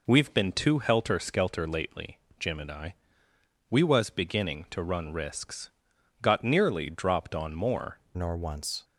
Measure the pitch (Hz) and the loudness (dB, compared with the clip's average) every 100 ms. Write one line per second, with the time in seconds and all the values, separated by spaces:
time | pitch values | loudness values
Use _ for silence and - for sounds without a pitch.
0 | - 131 143 - 95 - 151 151 - 113 | 6 6 6 2 0 2 2 2 4 2
1 | - 92 - - 92 - 80 80 - - | 2 -2 0 0 0 0 -4 -4 -6 -10
2 | - - _ _ - 107 73 73 76 - | -12 -16 _ _ -6 -4 -8 -8 -10 -12
3 | _ _ _ _ _ _ _ 120 170 131 | _ _ _ _ _ _ _ 2 6 4
4 | 107 - 110 107 92 73 82 - 87 87 | 2 -4 -2 0 -2 -4 -8 -6 -2 -2
5 | 78 80 73 - - - - _ _ _ | -4 -6 -6 -8 -12 -14 -14 _ _ _
6 | _ _ 110 107 117 165 202 90 73 82 | _ _ 2 2 2 2 2 0 -6 -2
7 | 92 87 - 80 78 80 110 113 - - | 0 0 -2 -6 -6 -2 -2 -2 -6 -12
8 | _ 90 87 85 85 76 - - _ | _ -6 -4 -4 -6 -6 -6 -8 _